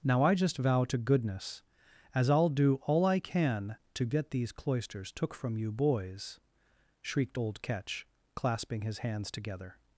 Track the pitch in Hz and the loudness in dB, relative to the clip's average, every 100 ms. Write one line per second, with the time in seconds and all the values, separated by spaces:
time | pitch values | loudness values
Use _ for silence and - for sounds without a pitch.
0 | 135 123 151 190 185 - 131 127 127 127 | 2 4 4 4 2 2 2 2 2 -2
1 | 117 135 113 95 - - _ _ _ - | 4 2 2 -6 -10 -14 _ _ _ -20
2 | _ 131 127 147 170 139 139 135 - 156 | _ 0 4 4 4 4 4 4 2 2
3 | 190 190 - 180 151 110 101 - _ - | 4 2 0 0 2 0 -4 -10 _ -4
4 | 123 151 147 131 117 - - 127 - 101 | 0 0 -2 -4 -4 -4 -2 -2 -2 -10
5 | 95 - 160 - 123 110 110 107 147 117 | -12 -4 -4 -4 -4 -2 -4 0 2 2
6 | 92 95 - - _ _ _ _ _ _ | -2 -10 -14 -14 _ _ _ _ _ _
7 | - 147 131 - 113 104 - 104 - - | -4 -2 0 -2 -4 -4 -4 -4 -6 -12
8 | - _ _ - 127 113 - 110 107 104 | -12 _ _ -4 -2 -2 -4 -4 -4 -4
9 | 120 107 101 - 107 92 92 - _ | -4 -4 -6 -8 -8 -10 -12 -18 _